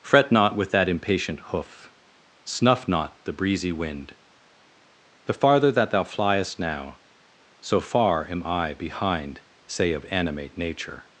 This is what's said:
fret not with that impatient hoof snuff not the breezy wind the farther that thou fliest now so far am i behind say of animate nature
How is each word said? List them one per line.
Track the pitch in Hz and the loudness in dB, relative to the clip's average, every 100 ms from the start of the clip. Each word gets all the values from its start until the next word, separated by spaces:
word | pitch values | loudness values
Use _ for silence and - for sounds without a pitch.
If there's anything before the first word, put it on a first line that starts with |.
fret | - 139 135 | 6 4 6
not | 113 101 | 4 4
with | 104 92 | 2 2
that | 101 92 | 2 2
impatient | 85 - 95 - 78 | 0 0 -2 -2 -8
hoof | - 87 - - - _ _ _ _ _ | -6 -8 -8 -20 -20 _ _ _ _ _
snuff | - - 120 123 - | -12 2 4 4 0
not | 85 76 - | -2 -2 -8
the | - | -10
breezy | 78 95 95 90 | -2 -2 0 -2
wind | 80 82 71 69 - _ _ _ _ _ _ _ _ _ _ | -4 -6 -8 -14 -20 _ _ _ _ _ _ _ _ _ _
the | - | -8
farther | - 139 143 143 | 2 4 6 4
that | 120 110 | 2 2
thou | 101 | 0
fliest | 90 - 101 98 92 - | -2 -2 0 0 -2 -4
now | 82 76 67 - _ _ _ _ _ _ | -4 -4 -8 -16 _ _ _ _ _ _
so | - 98 | -2 -2
far | - 123 107 80 76 | 0 2 2 2 -2
am | 90 | -8
i | 82 87 80 | -4 -4 -4
behind | 73 82 - 101 82 71 - _ _ - | -6 -10 -4 -2 -2 -6 -14 _ _ -14
say | - 90 | -2 0
of | 76 - | -2 -4
animate | 95 82 73 71 - | -4 -2 -4 -10 -8
nature | 85 80 - 62 - _ | -8 -6 -12 -14 -20 _